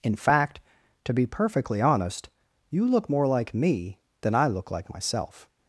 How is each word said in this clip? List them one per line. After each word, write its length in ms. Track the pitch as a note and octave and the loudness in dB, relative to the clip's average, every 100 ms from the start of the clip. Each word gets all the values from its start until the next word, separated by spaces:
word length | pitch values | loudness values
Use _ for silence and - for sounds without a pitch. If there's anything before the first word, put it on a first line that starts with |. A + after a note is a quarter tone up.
In 120 | A#2 | -2
fact, 440 | G#2 - D3 C#3+ - _ _ _ _ | 0 4 4 2 -6 _ _ _ _
to 80 | - | -2
be 120 | B2 | 0
perfectly 560 | A#2+ - G#3+ C#3 - G#2 | 0 0 0 0 -2 2
honest, 480 | C3 B2 F2+ - - _ _ _ _ | 2 2 0 -6 -16 _ _ _ _
you 160 | D#3+ | -2
look 260 | B3 B3 G#3+ | 2 0 0
more 180 | C#3+ C#3 | 0 2
like 260 | C3 A2+ | 0 0
me 460 | A2 E3+ A2 F2+ - _ _ | 0 0 0 -4 -12 _ _
than 140 | A2 | 0
I 120 | A#2 D3 | 2 2
look 240 | F#2+ - | 0 -4
like 220 | E2 - | -8 -8
myself. 560 | F#2 - A#2 - - - _ | -8 -6 -4 -6 -14 -20 _